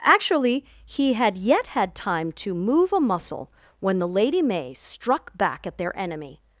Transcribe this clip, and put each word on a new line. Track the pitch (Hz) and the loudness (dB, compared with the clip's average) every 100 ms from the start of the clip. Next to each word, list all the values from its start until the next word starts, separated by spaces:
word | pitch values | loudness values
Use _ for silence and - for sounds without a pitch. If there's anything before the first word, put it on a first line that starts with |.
Actually | - 403 - 330 247 262 - - | 6 4 4 2 2 0 -4 -20
he | - - 269 | -10 0 0
had | 233 233 185 | 4 2 2
yet | 196 359 - | 2 2 2
had | 262 190 | -2 -2
time | - 208 170 165 | -2 -4 -2 -2
to | - 202 | -6 -6
move | 175 196 294 370 | -2 2 4 4
a | 392 | 2
muscle | 262 180 - 135 - _ _ _ | 2 0 -4 -10 -12 _ _ _
when | 190 190 | 0 0
the | 175 | 0
Lady | 185 240 359 | 2 2 2
May | 285 180 127 | 0 -2 -6
struck | 131 - - 233 277 - | -10 -10 -6 -2 -2 -2
back | - 180 131 | -2 -2 -2
at | 185 - | -10 -6
their | 175 - | -6 -4
enemy. | 185 156 147 - _ _ | -8 -8 -12 -16 _ _